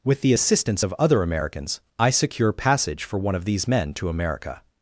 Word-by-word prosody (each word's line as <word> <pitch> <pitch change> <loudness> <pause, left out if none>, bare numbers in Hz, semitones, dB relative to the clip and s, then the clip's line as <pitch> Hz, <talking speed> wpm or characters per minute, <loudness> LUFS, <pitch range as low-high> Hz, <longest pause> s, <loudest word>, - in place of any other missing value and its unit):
With 135 +1 +1
the 135 -2 +4
assistance 115 - +3
of 95 -4 -3
other 150 - +4
Americans, 80 -3 -5 0.2
I 120 +3 +4
secure 125 -5 +2
passage 130 - 0
for 100 - -6
one 100 0 -2
of 90 -1 -5
these 100 -3 -1
men 120 - -1
to 90 - -5
America. 85 -3 -6
105 Hz, 200 wpm, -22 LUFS, 85-130 Hz, 0.2 s, the